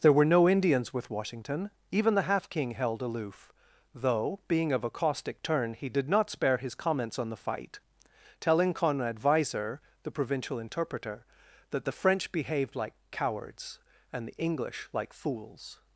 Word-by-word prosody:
There 155 -2 +10
were 150 +1 +8
no 175 +2 +8
Indians 155 - +4
with 125 - -4
Washington. 120 - -5 0.2
Even 215 +2 +4
the 200 - +3
Half 200 -2 +2
King 145 -7 -2
held 115 -1 -2
aloof; 115 -5 -6 0.4
though, 125 - 0
being 165 -3 +2
of 125 -3 +1
a - - 0
caustic 150 +1 -2
turn, 130 -8 +1
he 130 +4 -7
did 140 0 0
not 210 +4 +4
spare 130 -9 +3
his 125 -1 -4
comments 135 -7 -2
on 115 -2 -2
the 110 -3 -10
fight, - - -6 0.6
telling 175 +2 +4
Conrad 135 -8 +1
Weiser, 140 -3 +2 0.2
the - - -6
provincial 135 -4 -2
interpreter, 115 -4 -5 0.5
that - - -3
the - - -3
French 190 0 +3
behaved 145 - -1
like - - -4 0.2
cowards, - - -4 0.3
and 120 -2 -5
the - - -13
English 165 -5 -3
like - - -4
fools. - - -7
140 Hz, 165 wpm, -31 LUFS, 120-165 Hz, 0.6 s, There